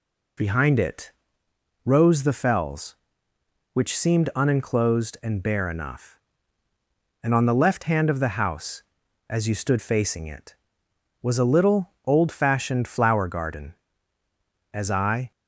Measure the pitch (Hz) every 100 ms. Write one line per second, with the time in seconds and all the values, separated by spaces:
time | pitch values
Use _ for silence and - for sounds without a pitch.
0 | _ _ _ - 107 113 147 127 82 -
1 | - _ _ _ _ _ _ _ 123 139
2 | 170 156 139 127 127 107 76 71 - _
3 | _ _ _ _ _ _ _ 127 123 -
4 | 170 170 160 127 143 139 - 120 117 117
5 | 113 - 113 104 107 104 90 82 71 -
6 | - _ _ _ _ _ _ _ _ _
7 | _ _ 117 117 120 120 170 185 - 160
8 | 156 135 131 98 98 76 - - _ _
9 | _ _ _ 117 107 107 - 123 - 110
10 | 101 - 80 73 - _ _ _ _ _
11 | _ _ 123 120 123 156 196 208 180 _
12 | - 151 165 - 139 135 - 127 120 -
13 | 113 110 90 87 80 80 71 - _ _
14 | _ _ _ _ _ _ _ 104 101 98
15 | 101 117 127 _